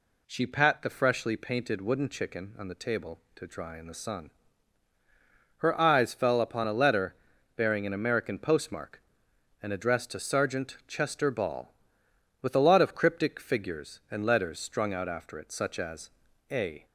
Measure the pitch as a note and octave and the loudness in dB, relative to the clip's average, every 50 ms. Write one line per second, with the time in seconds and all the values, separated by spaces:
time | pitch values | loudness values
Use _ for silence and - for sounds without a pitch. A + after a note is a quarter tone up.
0 | _ _ _ _ _ _ - - B2+ - - C#3 D3 D3+ - - - A2+ - - | _ _ _ _ _ _ -4 -4 -4 -4 2 4 4 4 4 2 -6 -8 -2 2
1 | C#3 C3 A#2+ - - A#2 A2 - - - B2 B2 A#2 - A2 F#2+ F#2+ G#2+ B2+ C3 | 2 2 2 2 -2 -2 -4 -4 -4 -4 -4 -4 -2 -2 -4 -4 -2 -2 -2 -2
2 | C#3+ C3 - - F#2+ - - F2 F#2 G2+ A2 A2 G2+ F#2 F2+ _ - A#2+ A2+ G2+ | -2 -6 -4 -6 -6 -6 -6 -10 -12 -12 -12 -12 -10 -10 -10 _ -4 -4 -4 -4
3 | F2+ E2 E2 _ _ _ _ - - F2 - - F2 E2 E2 D#2+ D#2+ E2 E2 - | -4 -8 -14 _ _ _ _ -16 -14 -12 -10 -10 -10 -10 -10 -14 -14 -14 -14 -10
4 | - A#2 G#2+ F2 D#2 C#2+ _ _ _ _ _ _ _ _ _ _ _ _ _ _ | -8 -8 -8 -8 -10 -14 _ _ _ _ _ _ _ _ _ _ _ _ _ _
5 | _ _ _ _ _ _ _ _ _ _ _ _ - E3 - - E3 E3 D3+ C3 | _ _ _ _ _ _ _ _ _ _ _ _ 0 0 2 4 4 6 6 6
6 | A#2+ - - - C3 B2 B2 A#2+ A2+ - - A#2 A2+ A2 G#2+ A#2 C#3 C#3+ A#2 G2+ | 4 2 0 0 2 2 4 4 2 0 -2 -4 -2 -2 2 4 4 4 4 4
7 | F#2+ F2 _ _ _ _ _ _ _ _ _ - A2+ A2 G#2+ G#2 G2+ G2+ G2 G2 | 0 -2 _ _ _ _ _ _ _ _ _ 0 0 2 2 0 -2 -4 -4 -2
8 | G#2+ A#2+ A#2+ A2+ - - G2+ F#2+ - - D#3+ - - - - D#2+ C#2+ - - - | 0 0 0 0 0 -2 -8 -6 0 0 0 0 0 -4 -10 -10 -10 -14 -18 -20
9 | _ _ _ _ _ _ _ _ _ _ _ _ - G#2 G2+ F#2 G2+ A#2+ B2 A#2+ | _ _ _ _ _ _ _ _ _ _ _ _ -6 -6 -6 -2 0 0 0 0
10 | - - - F#2+ - - - C#3 C#3+ C3+ B2+ C3+ C3 - - - _ _ - - | 0 -8 -10 -10 -6 -2 0 0 0 0 -2 -6 -6 -8 -12 -20 _ _ -4 -4
11 | D3+ C3+ - - D3 C#3+ A#2+ A2 G2+ E2+ C#2 B1 B1 - _ _ _ _ _ _ | -4 -4 -2 -2 -2 -2 0 0 -2 -2 -2 -8 -12 -14 _ _ _ _ _ _
12 | _ _ _ _ _ _ _ _ - B2+ - C3+ C#3 E3 F#3+ F#3+ D#3 - - - | _ _ _ _ _ _ _ _ -6 2 4 6 8 8 8 8 6 4 2 4
13 | - E3+ - - D#3+ D3 - - - - C#3 A2+ F#2 G2 E2 D2+ C#2 - - - | 4 4 4 2 -2 -2 -2 -8 -4 -2 -2 -2 -2 -4 -8 -8 -10 -14 -18 -20
14 | _ _ A2+ G#2+ G#2 A2 A#2+ A2 F#2 E2 D2+ - - - - A#2+ G#2+ G#2 G2 F2+ | _ _ -6 -2 2 2 2 2 2 -2 -6 -10 -12 -6 -4 -2 -2 -2 -2 -4
15 | F#2 F2+ E2+ D#2+ - - - D#2 - _ - - G#2+ F#2+ - - F2+ D#2+ E2 D#2+ | -4 -4 -6 -8 -10 -12 -14 -14 -14 _ -6 -4 -4 -4 -4 -6 -6 -6 -8 -12
16 | - - _ _ _ _ _ _ _ _ C#3+ B2+ G2+ E2+ D2+ D2 _ _ | -16 -20 _ _ _ _ _ _ _ _ -4 -4 -4 -4 -6 -12 _ _